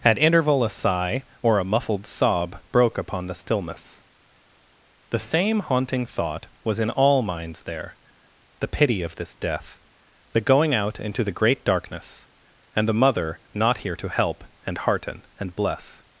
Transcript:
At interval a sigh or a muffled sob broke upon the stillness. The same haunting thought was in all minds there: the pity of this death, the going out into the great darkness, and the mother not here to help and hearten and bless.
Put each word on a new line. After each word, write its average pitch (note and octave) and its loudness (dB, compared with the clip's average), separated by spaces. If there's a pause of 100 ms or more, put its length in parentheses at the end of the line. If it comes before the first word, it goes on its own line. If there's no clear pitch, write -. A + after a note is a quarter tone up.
At A2+ 6
interval D3+ 4
a A2 0
sigh F#2 0 (180)
or A2+ 4
a F#2 0
muffled G#2 -2
sob F2+ 0 (120)
broke B2 4
upon F2+ -6
the F2+ -6
stillness. - -6 (1080)
The A2 0
same G#3 0
haunting B2+ 0
thought E2 -4 (160)
was G#2+ 0
in A2 0
all C#3 4
minds E2+ -6
there: E2 -10 (640)
the - -2
pity B2+ 2
of E2+ -6
this - -6
death, - -6 (540)
the A#2 2
going C#3+ 4
out G#2+ -2
into G#2+ -2
the G2 0
great A2+ 0
darkness, - -2 (480)
and G#2+ 2
the A2 2
mother G#2+ 2 (140)
not A2+ 2
here F2+ -6
to - -8
help F2+ 0 (220)
and F2+ -6
hearten - -2 (140)
and F#2 -8
bless. - -4 (160)